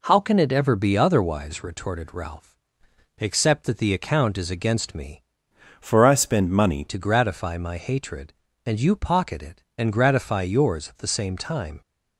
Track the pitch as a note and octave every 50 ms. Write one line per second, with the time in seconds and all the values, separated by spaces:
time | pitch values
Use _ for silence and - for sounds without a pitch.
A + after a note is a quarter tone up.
0 | - - - G3+ G3 - G#3+ G3 D#3 C3 C3+ C#3 C#3+ C#3 B2 G2 G#2+ G2+ G2 G2+
1 | C3+ F#3+ F#3 B2 F#2 E2+ D#2 D2 D2 D2+ D#2 - - F2 - - - G2 F2+ E2
2 | D#2+ D#2 - F2 D#2+ - D2 - _ _ _ _ _ _ _ _ _ _ _ _
3 | _ _ _ _ G#2+ G#2 - - - D#3 D3 - _ - A2+ - A2+ G#2 F#2+ F2+
4 | - - D3 D#3 C3 A2 F#2+ G2 F2+ E2+ F#2 F2 - A2+ A#2 A2 - - - D#2+
5 | C#2+ C#2+ D2+ _ _ _ _ _ _ _ _ _ _ - - _ - - - A2
6 | A#2 C3 C#3+ C3+ - - A2+ G#2 G2 F2 F#2+ G2+ G#2+ F#2+ D#2 C#2+ D2 - - G2
7 | F2 G2+ G#2+ A#2+ B2 G#2 F2 - - F2 E2+ F2 F2 E2+ F2 F2 - - B2+ C3+
8 | - - - C#2+ C#2 - _ _ _ _ _ _ _ A#2+ A2 G#2+ B2+ E3+ G#3+ -
9 | - - E3+ F#3 E3+ - - D#2 D2 D2+ - _ _ _ _ - A#2 A2+ G2 A2+
10 | B2+ C#3 C#3 B2 - - A2+ G2 F#2 F2+ G2 B2+ D3 A#2 E2 D#2 - - - _
11 | - - - - G#2 F#2+ F#2 F2+ - - E3 C#3+ F#2+ D#2 D2+ D2+ _ _ _ _
12 | _ _ _